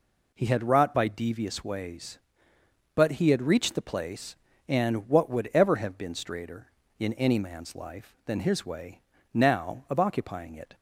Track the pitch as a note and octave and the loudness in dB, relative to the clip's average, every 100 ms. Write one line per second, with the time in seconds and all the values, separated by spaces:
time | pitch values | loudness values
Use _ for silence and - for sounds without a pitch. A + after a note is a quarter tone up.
0 | _ _ _ _ A#2+ A#2+ A#2 C3+ C#3+ B2+ | _ _ _ _ 0 0 4 4 6 2
1 | A2 G#2 A2+ A2+ G2+ - - G2 F2+ E2+ | 0 0 -4 -2 -4 -6 -8 -6 -8 -12
2 | - - _ _ _ _ _ _ _ - | -16 -18 _ _ _ _ _ _ _ 2
3 | D#3 C#3 D#3+ C3 B2+ A#3 - - - G2 | 2 4 4 4 4 2 2 -6 -6 -6
4 | E2 G2+ - - _ _ - C3+ A#2 A2+ | -6 -10 -14 -18 _ _ -2 0 2 -2
5 | G#2+ D3+ D#3 B2 G#2+ D3+ G3 C#3 G#2 F#2+ | 4 2 4 -4 2 4 4 2 -2 -8
6 | F#2 E2+ - F2 F2 E2+ _ _ _ _ | -10 -10 -8 -10 -10 -16 _ _ _ _
7 | G#2+ A2 C3 A2+ F#2+ E2+ E2 F2 E2+ F2+ | -6 0 2 2 -2 -10 -14 -14 -14 -14
8 | - _ - G#2 A2+ G3 - D#2+ F2 F#2+ | -18 _ -6 -2 0 -2 -4 -10 -12 -18
9 | _ _ _ A#2 C3+ G#2+ F#2+ G#2+ _ C#3+ | _ _ _ 2 4 2 -6 -12 _ 0
10 | G3 - - F2+ E2+ D#2+ E2 - | 0 -2 -8 -12 -12 -16 -18 -18